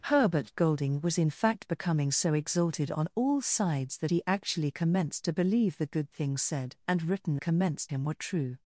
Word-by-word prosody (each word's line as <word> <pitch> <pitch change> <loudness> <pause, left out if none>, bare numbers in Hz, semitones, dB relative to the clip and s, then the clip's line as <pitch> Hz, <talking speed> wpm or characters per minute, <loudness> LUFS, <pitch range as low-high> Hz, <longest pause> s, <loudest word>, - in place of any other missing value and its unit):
Herbert 215 - +3
Golding 145 -4 +1
was, 175 +1 +1
in 160 -2 +4
fact, 220 +6 0
becoming 160 -4 0
so 155 +4 +3
exalted 160 -1 0
on 155 +1 -1
all 275 +5 +2
sides 160 - 0
that 160 0 -3
he 170 0 +1
actually 185 -5 0
commenced 170 +1 0
to 170 - 0
believe 190 +4 +2
the 155 - -2
good 150 -1 -3
things 140 -3 -3
said 130 -6 -3
and 180 -2 +1
written 175 -3 -1
commenced 165 0 0
him 135 -1 -3
were 155 +1 -2
true. 135 -9 -4
165 Hz, 185 wpm, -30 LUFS, 145-185 Hz, -, in